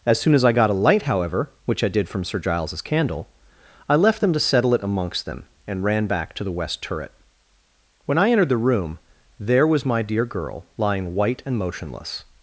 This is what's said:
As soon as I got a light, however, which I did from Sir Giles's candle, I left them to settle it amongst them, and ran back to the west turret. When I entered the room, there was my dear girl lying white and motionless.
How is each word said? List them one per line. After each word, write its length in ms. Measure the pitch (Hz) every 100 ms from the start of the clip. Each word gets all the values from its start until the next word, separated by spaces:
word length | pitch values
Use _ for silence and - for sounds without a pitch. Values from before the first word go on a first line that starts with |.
As 140 | - 117
soon 140 | 160
as 100 | 147
I 80 | 120
got 200 | 117 110
a 80 | 95
light, 240 | 113 208
however, 480 | 143 101 85 92 143 _
which 180 | - 113
I 60 | 104
did 200 | 101 95
from 140 | 101
Sir 160 | 90 98
Giles's 420 | 90 85 80 -
candle, 480 | - 151 147 78 - _ _ _ - - -
I 80 | 147
left 240 | 208 214
them 120 | 196
to 60 | 156
settle 340 | - 127 120
it 100 | 120
amongst 420 | 101 98 90 -
them, 240 | - 62 - _ -
and 160 | 95
ran 240 | 101 107 107
back 280 | 92 80
to 100 | -
the 80 | 95
west 280 | 87 80 -
turret. 300 | - 82 71 _ _ _ _ _ _ _ _ _
When 140 | - 151
I 120 | 208
entered 180 | 226 156
the 80 | 120
room, 420 | 120 117 82 80 _ _ _ -
there 280 | 104 127 156
was 180 | 156
my 180 | 127 117
dear 220 | 107 107
girl 420 | 117 98 71 53 - -
lying 380 | 104 98 90
white 280 | 90 104 127
and 140 | 139 120
motionless. 680 | 90 - 78 60 - - - _